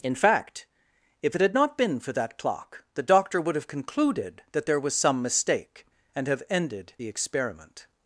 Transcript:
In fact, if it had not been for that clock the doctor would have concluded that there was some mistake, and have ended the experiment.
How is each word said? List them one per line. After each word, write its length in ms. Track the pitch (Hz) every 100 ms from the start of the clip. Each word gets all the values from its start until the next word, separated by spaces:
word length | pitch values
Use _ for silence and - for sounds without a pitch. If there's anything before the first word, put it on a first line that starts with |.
In 120 | 131
fact, 500 | 127 202 180 - - - _ _ _ _ _
if 140 | 147
it 60 | 170
had 120 | 190
not 240 | 240 285 294
been 220 | 233 127
for 140 | -
that 240 | 131 113 -
clock 460 | 131 82 - - _ -
the 40 |
doctor 360 | 135 190 190 180
would 160 | 160
have 140 | 151 -
concluded 720 | 143 - - 294 160 92 - _
that 140 | 151
there 140 | - 147
was 140 | 139
some 280 | - 151 131
mistake, 640 | 123 - - 131 - - _ _ _
and 140 | 147 131
have 160 | 135 -
ended 460 | 185 165 104 90 -
the 120 | 113
experiment. 760 | - - 139 123 80 76 - - _